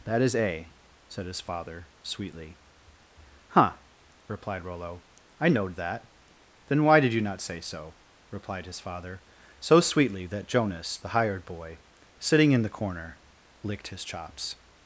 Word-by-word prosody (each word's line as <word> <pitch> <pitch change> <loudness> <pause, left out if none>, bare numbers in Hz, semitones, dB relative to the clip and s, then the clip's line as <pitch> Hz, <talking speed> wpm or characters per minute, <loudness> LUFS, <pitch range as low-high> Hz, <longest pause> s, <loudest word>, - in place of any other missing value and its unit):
"That 115 +2 0
is 130 -2 +3
A," 90 -8 -1 0.4
said 100 - -10
his 90 0 -6
father, 85 0 -10
sweetly. 85 -3 -9 0.9
"Huh," - - +6 0.5
replied 95 -4 -8
Rollo," 85 -1 -11 0.4
I 160 - +4
knowed 100 - +1
that."" - - -7 0.6
Then 145 +2 +3
why 155 0 +10
did 130 -5 +3
you 115 - +1
not 100 -3 -4
say 85 -3 -6
so?" 80 -1 -10 0.4
replied - - -9
his 90 -1 -9
father, 90 0 -11 0.4
so 160 +2 +8
sweetly 140 - +3
that 100 +1 -8
Jonas, 100 -9 -1
the - - -12
hired 105 -6 0
boy. 80 -2 -13 0.4
sitting 155 -2 +6
in 125 -3 +5
the 110 - -2
corner, 90 -6 -8 0.5
licked 105 -1 -7
his 95 -4 -8
chops. - - -7
95 Hz, 150 wpm, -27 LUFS, 85-115 Hz, 0.9 s, why